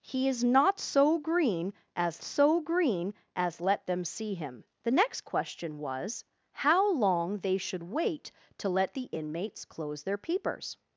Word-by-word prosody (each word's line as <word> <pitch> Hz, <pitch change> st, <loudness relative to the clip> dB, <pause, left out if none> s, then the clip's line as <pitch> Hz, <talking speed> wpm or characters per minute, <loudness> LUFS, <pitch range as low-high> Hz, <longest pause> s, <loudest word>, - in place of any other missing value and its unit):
"He 260 Hz, 0 st, -1 dB
is 255 Hz, -3 st, 0 dB
not 270 Hz, +11 st, +5 dB
so 295 Hz, +4 st, +4 dB
green 260 Hz, -, +1 dB, 0.2 s
as 175 Hz, -2 st, -1 dB
so 305 Hz, +4 st, +4 dB
green 275 Hz, -, +1 dB, 0.2 s
as 175 Hz, -2 st, -2 dB
let 195 Hz, +3 st, +1 dB
them 180 Hz, 0 st, -1 dB
see 210 Hz, +5 st, -4 dB
him." 145 Hz, -, -8 dB, 0.2 s
The 235 Hz, -, 0 dB
next 390 Hz, -, +3 dB
question 155 Hz, -3 st, -4 dB
was 150 Hz, -, -5 dB, 0.3 s
how 365 Hz, +8 st, +4 dB
long 195 Hz, -, +2 dB
they 190 Hz, 0 st, 0 dB
should 185 Hz, -2 st, -5 dB
wait 300 Hz, -, -3 dB, 0.3 s
to 200 Hz, -, -2 dB
let 190 Hz, 0 st, +1 dB
the 255 Hz, -2 st, -5 dB
inmates 165 Hz, +6 st, -5 dB
close 150 Hz, -2 st, -7 dB
their 200 Hz, +5 st, -2 dB
peepers. 345 Hz, -, -4 dB
200 Hz, 160 wpm, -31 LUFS, 175-285 Hz, 0.3 s, not